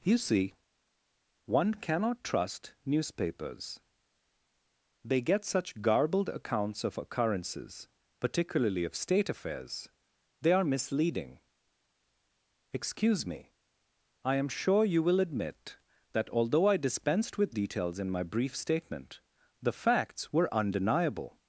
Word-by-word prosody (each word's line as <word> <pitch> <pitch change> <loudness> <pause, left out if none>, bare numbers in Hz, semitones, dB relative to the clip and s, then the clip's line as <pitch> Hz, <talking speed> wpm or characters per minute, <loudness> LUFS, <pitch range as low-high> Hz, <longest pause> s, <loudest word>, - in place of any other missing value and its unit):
You 215 +6 +5
see, 100 - +1 0.9
one 215 +1 +3
cannot 215 +6 -1
trust - - -2
newspapers. 145 - -3 1.2
They 130 +2 +2
get 200 - +2
such 180 - -2
garbled 155 - +3
accounts 105 0 -3
of - - -3
occurrences, 110 -7 -3 0.3
particularly 110 - 0
of 85 - -5
State 200 +2 +2
affairs; - - -6 0.5
they 165 +2 +6
are 190 +1 +4
misleading" 135 - -1 1.3
"Excuse 215 - +1
me, 85 - -9 0.7
I 135 +1 +2
am 140 +1 0
sure 205 +10 +3
you 165 -2 +3
will 180 +3 +4
admit 170 -9 -3 0.4
that 110 - -1
although 120 +10 +3
I 205 -4 +5
dispensed 150 - 0
with 205 - +1
details 100 -3 -2
in 95 -1 -3
my 90 -1 -1
brief 120 +9 -2
statement, 160 - -3 0.4
the - - 0
facts - - +1
were - - +4
undeniable. 110 - 0
140 Hz, 115 wpm, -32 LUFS, -, 1.3 s, they